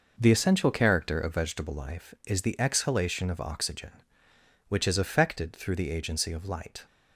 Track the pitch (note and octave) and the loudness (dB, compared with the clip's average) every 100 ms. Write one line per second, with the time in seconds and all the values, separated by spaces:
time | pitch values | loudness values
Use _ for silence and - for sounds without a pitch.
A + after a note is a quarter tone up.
0 | _ - A#2 A2+ - F#3 D3 - A2+ F2+ | _ 4 6 6 4 4 2 4 4 4
1 | - D#2 E2 E2 D#2+ - D#2 D2 C#2 E2+ | 2 -2 -2 -2 -4 -4 -6 -6 -8 -10
2 | - - - F#2+ - - C3 - - B2 | -12 -20 -4 -2 -2 -2 0 0 0 0
3 | F2+ - F#2 F2 - D#2+ - - - - | 0 -2 -4 -4 -6 -6 -6 -6 -14 -20
4 | _ _ _ _ _ _ _ G2 - F#2 | _ _ _ _ _ _ _ 0 2 0
5 | F#2 - D#3+ - E2 - - F2+ E2 E2 | 0 2 2 0 -8 -8 -6 -4 -2 -4
6 | D#2+ D#2+ - D#2+ F#2+ E2 - - - _ | -4 -4 -4 -6 -6 -8 -8 -18 -20 _
7 | _ | _